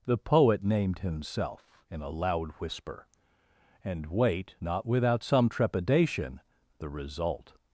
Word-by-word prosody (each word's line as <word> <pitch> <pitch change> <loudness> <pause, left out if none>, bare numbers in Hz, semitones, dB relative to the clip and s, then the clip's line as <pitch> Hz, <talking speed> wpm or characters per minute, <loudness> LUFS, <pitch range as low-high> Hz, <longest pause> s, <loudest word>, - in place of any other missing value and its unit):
The 120 -1 +2
poet 115 -5 +5
named 100 -3 +1
himself 80 -5 -6
in 80 - -9
a 70 - -8
loud 80 0 -2
whisper, - - -9 0.8
and 80 -5 -6
wait, 95 -1 0
not 85 +6 -4
without 120 -1 +2
some 125 -4 +4
trepidation, 115 - +1 0.4
the 80 - -9
result. 70 0 -6
95 Hz, 125 wpm, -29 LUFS, 80-120 Hz, 0.8 s, poet